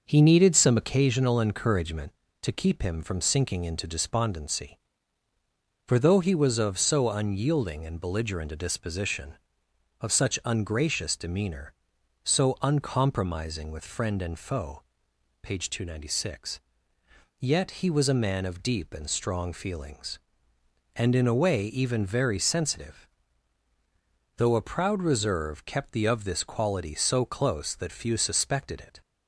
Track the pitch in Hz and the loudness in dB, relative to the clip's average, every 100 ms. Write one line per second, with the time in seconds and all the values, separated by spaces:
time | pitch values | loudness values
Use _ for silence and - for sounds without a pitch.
0 | - 147 151 170 190 156 143 113 - 131 | 4 8 10 10 8 6 6 4 2 2
1 | 139 120 127 120 110 - 117 98 82 78 | 2 2 2 2 0 0 2 2 0 -6
2 | 73 _ _ _ - - 190 - 92 82 | -8 _ _ _ -6 0 0 0 -2 -4
3 | - 92 - 139 135 90 85 80 87 80 | -4 -2 0 2 0 -2 -4 -6 -6 -6
4 | - 113 117 85 73 - 71 - _ _ | -2 0 -2 -4 -6 -8 -8 -18 _ _
5 | _ _ _ _ _ _ _ _ - 123 | _ _ _ _ _ _ _ _ 0 4
6 | 147 196 175 175 139 113 107 95 - 151 | 6 6 4 4 2 2 0 0 2 2
7 | 120 104 104 98 123 165 98 76 80 82 | 2 0 -2 0 0 0 -2 -6 -8 -6
8 | 90 101 117 92 78 78 87 - 87 87 | -4 -2 -2 -4 -6 -6 -6 -4 -6 -4
9 | 98 - 71 - _ _ _ _ _ _ | -4 -4 -8 -18 _ _ _ _ _ _
10 | 113 - 131 - 123 113 101 107 156 - | -2 0 0 0 0 -2 0 0 0 -2
11 | - - 85 90 104 73 69 _ _ _ | -4 -6 -4 -4 -4 -6 -14 _ _ _
12 | _ _ - - 131 - 139 147 - 131 | _ _ -2 2 2 2 0 0 0 0
13 | 135 - 92 82 80 78 78 78 - - | 2 2 -2 -4 -6 -8 -10 -10 -10 -4
14 | 110 101 85 82 - 135 76 73 _ _ | -2 -2 -4 -8 -6 -4 -4 -12 _ _
15 | _ _ _ _ - 98 - - 87 80 | _ _ _ _ -8 -6 -6 -6 -8 -8
16 | 78 - 101 73 - - _ _ _ _ | -6 -4 -4 -10 -12 -12 _ _ _ _
17 | _ - _ _ 127 160 185 - 185 147 | _ -20 _ _ 0 0 0 -2 0 2
18 | 139 131 107 95 95 90 123 117 80 78 | 2 2 2 0 -2 -4 -2 -2 -4 -12
19 | 78 - 110 87 90 82 98 82 71 67 | -6 -4 -2 -2 -4 -6 -8 -8 -10 -12
20 | - - _ _ _ _ _ _ _ - | -12 -12 _ _ _ _ _ _ _ 0
21 | 120 127 123 117 180 127 104 127 127 117 | 2 4 4 4 2 2 0 -2 -2 0
22 | 98 117 131 95 - 170 151 - - - | 0 0 0 0 0 0 -2 -4 -10 -18
23 | - _ _ _ _ _ _ _ _ _ | -20 _ _ _ _ _ _ _ _ _
24 | _ _ _ - 120 113 - - 190 208 | _ _ _ 0 2 2 0 -2 0 0
25 | 175 123 107 87 78 76 - 139 - 117 | 0 2 2 0 -4 -8 -6 -6 -4 0
26 | 107 120 98 85 - - 107 95 78 76 | 0 0 -2 -6 -6 -2 -2 -2 -6 -4
27 | - 127 123 - 139 78 - - 87 - | 0 0 -2 0 0 0 -6 -8 -8 -6
28 | 117 113 - - - 139 - - - - | -4 -2 0 -2 -2 -4 -4 -12 -12 -20
29 | _ _ | _ _